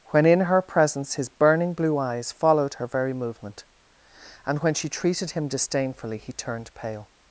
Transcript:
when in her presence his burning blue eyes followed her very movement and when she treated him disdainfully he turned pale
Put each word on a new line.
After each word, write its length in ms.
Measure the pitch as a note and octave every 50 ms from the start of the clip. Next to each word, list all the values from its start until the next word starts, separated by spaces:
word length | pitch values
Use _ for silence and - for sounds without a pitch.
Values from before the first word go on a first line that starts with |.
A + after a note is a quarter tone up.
| _
when 200 | - - D3+ D3+
in 160 | E3 E3+ F#3
her 200 | F#3+ F3 F#3 F#3
presence 520 | F#3 - - F3 D#3 D3 - C#3 C#3 - -
his 160 | - C3 -
burning 440 | _ _ D3+ D3+ D#3+ E3 F3 F3+ E3+
blue 240 | - E3 D#3+ D3+
eyes 340 | C#3+ C3+ B2+ A#2+ A#2+ A#2+ -
followed 420 | - _ - D#3+ D#3 D3+ C#3+ C#3 -
her 120 | - B2
very 260 | A#2+ - C3 C3 C3+ C3
movement 520 | B2+ B2 A#2 A2+ _ - G2+ G2+ - - _ _ _ _ _ _ _ _ _ _ - - - - - _
and 140 | - C#3+ D3
when 140 | E3 E3 D3+
she 160 | - - D3
treated 420 | - - - F3 F3+ - F#3 D#3+
him 160 | - E3 D3+
disdainfully 720 | C#3 C#3 C3 - - - C#3 C3+ C3 C3 - - A2+ A2
he 160 | G#2+ - - -
turned 400 | - - - A#2 A#2 A2+ - _
pale 380 | - - A2+ A2 G#2+ G#2+ _ _ _ _ _